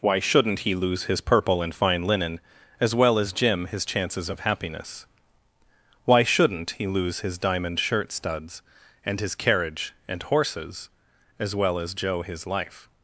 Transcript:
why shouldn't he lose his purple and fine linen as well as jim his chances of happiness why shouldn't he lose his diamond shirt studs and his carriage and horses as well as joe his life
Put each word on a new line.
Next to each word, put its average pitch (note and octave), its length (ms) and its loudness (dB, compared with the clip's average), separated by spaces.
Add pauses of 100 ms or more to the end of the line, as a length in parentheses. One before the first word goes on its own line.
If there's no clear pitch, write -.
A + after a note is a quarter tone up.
why G2 180 4
shouldn't A2 400 4
he G2 160 0
lose F#2 300 0
his F2+ 160 0
purple F#2+ 400 4
and E2 120 -4
fine F2+ 300 0
linen F2 380 0 (400)
as A2 140 2
well A#2+ 240 6
as G2+ 140 0
jim F#2+ 340 2
his F#2+ 180 -6
chances F2+ 440 -4
of F2 120 -8
happiness D#2+ 680 -6 (960)
why A#2+ 180 6
shouldn't G#2+ 500 2
he - 140 -6
lose F#2 340 0
his F2+ 180 -6
diamond F2 400 -2
shirt - 320 -2
studs D#2+ 520 -8 (440)
and G2+ 140 -2
his G2+ 140 -4
carriage F2 600 0 (140)
and F#2 140 -6
horses - 680 -2 (480)
as G#2 160 -4
well F#2+ 240 2
as E2+ 160 -6
joe F#2 280 -2
his F2 240 -10
life F#2 440 -6 (140)